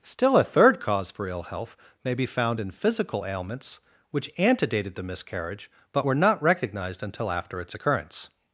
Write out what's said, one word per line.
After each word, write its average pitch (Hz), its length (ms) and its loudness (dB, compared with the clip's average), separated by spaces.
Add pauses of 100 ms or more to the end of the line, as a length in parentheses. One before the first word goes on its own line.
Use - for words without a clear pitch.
Still 262 340 2
a 139 60 8
third - 360 6
cause 98 320 0
for 101 160 -6
ill 90 160 -4
health 92 320 -8 (280)
may 127 100 -2
be 127 120 0
found 117 360 0
in 98 120 -4
physical 196 540 -2
ailments 95 540 -8 (320)
which 143 260 -6
antedated 113 580 2
the 95 80 -8
miscarriage 92 680 -8 (220)
but 139 160 0
were 135 100 2
not 190 260 4
recognized 101 640 0
until 104 280 -6
after 87 280 -4
its - 160 -10
occurrence. - 560 -2 (240)